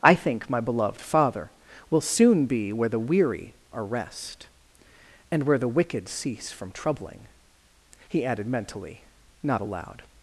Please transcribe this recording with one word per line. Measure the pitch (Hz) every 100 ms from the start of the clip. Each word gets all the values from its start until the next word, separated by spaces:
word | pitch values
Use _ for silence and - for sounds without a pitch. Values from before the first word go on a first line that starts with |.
"I | 147
think | 180 160 113 -
my | 123
beloved | 117 120 107 -
father | - 156 139 104 78 - - - -
will | 160
soon | - - 233 190
be | 127 123 101
where | 110 113
the | 113
weary | 117 185 156 85 107 - _
are | 120
rest" | 101 120 98 - - - - _ _ _ - - - - _
"and | 160
where | 139 135
the | 123
wicked | 131 170 117 92
cease | - 147 107 -
from | - 95
troubling," | - 156 139 98 - 110 - _ _ _ _ _ - -
he | 170
added | 127 110 107
mentally, | 127 104 104 82 131 - _ - _
not | 147 113
aloud. | 101 92 - - - -